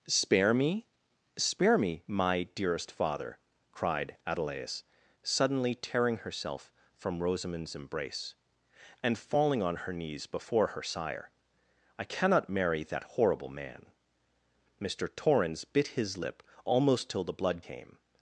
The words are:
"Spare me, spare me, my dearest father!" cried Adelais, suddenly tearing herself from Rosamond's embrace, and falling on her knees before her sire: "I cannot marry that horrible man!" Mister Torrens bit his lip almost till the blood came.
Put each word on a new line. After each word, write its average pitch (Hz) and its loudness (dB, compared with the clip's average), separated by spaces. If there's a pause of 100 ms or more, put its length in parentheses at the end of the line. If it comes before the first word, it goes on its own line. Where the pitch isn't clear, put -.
"Spare 101 4
me, 147 2 (500)
spare 220 2
me, 87 0
my 92 2
dearest 87 -2
father!" 73 -2 (340)
cried 73 -2
Adelais, 73 -4 (400)
suddenly 131 0
tearing 120 0
herself - -8 (240)
from 90 -4
Rosamond's 87 -2
embrace, 73 -8 (680)
and 117 2
falling 147 0
on 87 -2
her 92 -6
knees 80 -6
before 101 0
her - -8
sire: 78 -6 (720)
"I - -4
cannot 185 2
marry 87 2
that - -6
horrible 85 2
man!" 67 -12 (880)
Mister 92 -4
Torrens 90 0
bit - 0
his 98 -4
lip 76 -6 (240)
almost 127 4
till 95 -2
the 85 -6
blood 87 0
came. - -16 (240)